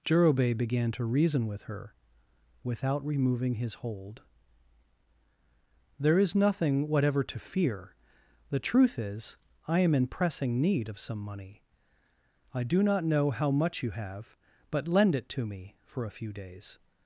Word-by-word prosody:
Jurobei 150 -7 +4
began 120 0 0
to 120 +1 -4
reason 140 0 +2
with 105 -1 -8
her - - -11 0.7
without 135 +4 -2
removing 130 -4 0
his 115 -1 -4
hold:" 105 -3 -10 1.8
There 155 +4 +4
is 195 -3 +3
nothing 170 -9 +2
whatever 145 -2 +2
to 120 - -8
fear! 110 - -3 0.5
The 140 - -1
truth 250 - +4
is 110 -1 -7 0.3
I 165 +3 +2
am 175 -4 +4
in 130 -3 +3
pressing 135 -6 -1
need 155 - +1
of 100 -2 -9
some 110 -2 -5
money. 100 -1 -12 0.9
I 125 - -2
do 175 +11 +2
not 200 -3 +2
know 150 -3 +2
how 140 +3 0
much 160 +4 0
you 120 - -2
have, 100 +1 -10 0.4
but 150 +1 -2
lend 190 -1 +5
it 125 - -5
to 130 - -4
me 100 -1 -11
for 125 - -7
a 105 - -9
few 110 -1 -9
days. 95 -2 -13
130 Hz, 155 wpm, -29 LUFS, 110-155 Hz, 1.8 s, lend